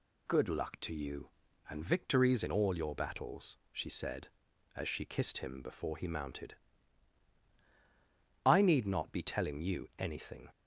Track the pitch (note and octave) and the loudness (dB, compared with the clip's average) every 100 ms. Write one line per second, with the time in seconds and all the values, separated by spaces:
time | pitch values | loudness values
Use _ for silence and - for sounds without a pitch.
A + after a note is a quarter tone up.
0 | _ _ - E3 G2 D#2 B1+ - - D#2+ | _ _ 0 2 2 0 -2 -4 -6 -4
1 | C#2+ C#2+ - _ _ _ - D2+ F2+ D#3 | -4 -6 -10 _ _ _ -10 -8 0 0
2 | - C3 B2+ B2 D#2 F2+ G2+ F2 D#2 C#2+ | 2 4 6 4 2 2 2 2 -2 -2
3 | D2+ - B1 C2+ - - _ - - - | -4 -4 -8 -8 -12 -16 _ -8 -6 -4
4 | C#2 C2+ - _ _ _ _ - D2+ - | -4 -6 -12 _ _ _ _ -6 -4 -4
5 | D#2 - B2+ - C2+ C2 B1+ - E2 D#2 | -4 -2 -2 -2 -4 -6 -10 -6 -4 -2
6 | F2 D#2+ C#2 - - - _ _ _ _ | -2 -2 -4 -8 -12 -14 _ _ _ _
7 | _ _ _ _ _ _ _ _ _ _ | _ _ _ _ _ _ _ _ _ _
8 | _ _ _ _ B2+ E3+ G3+ D3 G2+ F#2 | _ _ _ _ 6 8 8 6 4 0
9 | - F2 - - E2+ D2 F2 E2 B1+ - | 0 -4 -2 0 -2 0 -2 -2 -4 -6
10 | F2+ D2+ - B1+ B1+ _ | -6 -4 -10 -14 -16 _